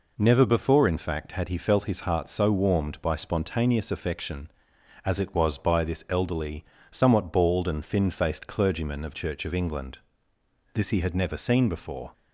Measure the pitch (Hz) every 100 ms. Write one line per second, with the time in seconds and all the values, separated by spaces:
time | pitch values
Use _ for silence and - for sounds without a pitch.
0 | _ - 107 123 117 113 - 143 113 80
1 | - 76 - - 85 90 - 104 - 92
2 | - 82 - - 107 98 98 87 73 -
3 | 85 78 - 82 78 117 123 117 - -
4 | 90 85 - 73 71 _ _ _ _ -
5 | 95 95 95 87 80 73 87 85 82 82
6 | - 90 90 82 76 76 _ _ - -
7 | 131 110 92 92 87 90 87 76 - 101
8 | 98 - 82 - - - 98 82 76 73
9 | 78 - 85 71 78 87 87 76 65 64
10 | _ _ _ _ _ _ _ 117 101 101
11 | 87 90 90 85 - 123 120 82 - 67
12 | 60 _ _